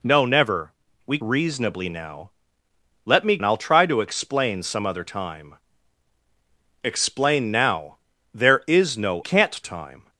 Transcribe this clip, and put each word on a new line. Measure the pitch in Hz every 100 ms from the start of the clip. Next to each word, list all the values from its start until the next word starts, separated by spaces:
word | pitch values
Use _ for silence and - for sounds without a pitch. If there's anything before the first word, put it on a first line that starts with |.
"No, | 120 143
never. | 123 143 127 90 78 _ _ _
We | - 143
reasonably | 110 135 165 135 113 90 92
now. | 85 80 73 92 _ _ _ _ _ _ _ -
Let | 127
me | 214 202
and | 101
I'll | 110
try | - 160 180
to | 123
explain | 104 - - 135 127 95
some | 85 110
other | 101 87
time." | 85 101 90 80 76 73 _ _ _ _ _ _ _ _ _ _ _ _
"Explain | 123 - - - 139 147 113
now. | 110 131 85 73 _ _ _ _
There | 107 127 135 -
is | 175 180 117
no | 101 87
can't | - 190 214 -
time." | - 87 71 65 _